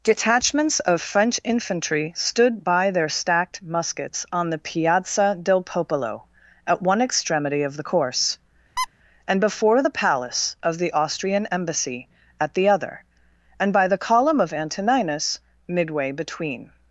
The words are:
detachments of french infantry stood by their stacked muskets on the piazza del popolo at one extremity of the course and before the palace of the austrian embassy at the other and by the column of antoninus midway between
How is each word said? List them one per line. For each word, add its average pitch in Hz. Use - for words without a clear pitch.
detachments 254
of 175
french 220
infantry 170
stood 233
by 180
their 175
stacked 175
muskets 165
on 175
the 160
piazza 185
del 185
popolo 139
at 180
one 196
extremity 147
of 143
the 151
course -
and 196
before 220
the 294
palace 143
of 170
the 170
austrian 190
embassy 156
at 156
the 185
other -
and 196
by 190
the 185
column 254
of 165
antoninus 160
midway 160
between 143